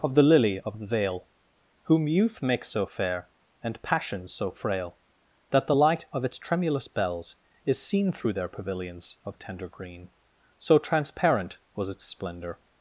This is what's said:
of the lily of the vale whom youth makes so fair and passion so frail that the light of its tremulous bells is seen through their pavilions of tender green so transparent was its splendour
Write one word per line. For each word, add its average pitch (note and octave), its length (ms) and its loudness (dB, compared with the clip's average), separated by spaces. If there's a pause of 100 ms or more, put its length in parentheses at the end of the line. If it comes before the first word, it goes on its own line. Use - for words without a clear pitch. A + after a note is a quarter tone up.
of C3+ 120 -2
the D3 80 8
lily B2 380 6
of G#2+ 180 -8
the G#2+ 80 -10
vale G2 400 0 (560)
whom D#3+ 240 4
youth F#3+ 340 2
makes B2+ 280 0
so G2+ 180 0
fair F2+ 460 -4 (300)
and A2+ 220 -6
passion F#2+ 460 -4
so G2 200 -4
frail F#2 480 -4 (540)
that C3+ 160 2
the C#3+ 80 2
light D3+ 400 4
of B2+ 100 -2
its B2+ 140 -4
tremulous E3 500 -2
bells F2 500 -4 (280)
is C3+ 160 2
seen G3 320 2
through G#2+ 220 -2
their F2+ 140 -4
pavilions F#2 760 -6
of G2 140 -10
tender F#2 300 -10
green F2+ 420 -14 (480)
so - 180 6
transparent D3 800 0 (180)
was G2 140 -4
its - 160 -8
splendour F2 560 -8 (200)